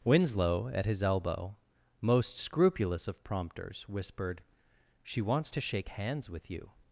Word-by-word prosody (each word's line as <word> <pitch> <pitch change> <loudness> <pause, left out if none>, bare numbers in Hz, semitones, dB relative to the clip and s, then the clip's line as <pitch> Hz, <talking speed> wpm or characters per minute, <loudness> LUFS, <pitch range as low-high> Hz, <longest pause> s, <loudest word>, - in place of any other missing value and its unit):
Winslow, 115 - +4
at 95 +1 0
his 105 -3 0
elbow, 95 -1 0 0.5
most 120 +2 +4
scrupulous 120 - +3
of - - -7
prompters, 90 -4 -6
whispered: 95 -2 -5 0.6
"She - - -2
wants 130 +8 +1
to 150 - -2
shake 100 -7 -2
hands 125 +4 -5
with 85 -2 -11
you." - - -9
100 Hz, 140 wpm, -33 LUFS, 90-125 Hz, 0.6 s, Winslow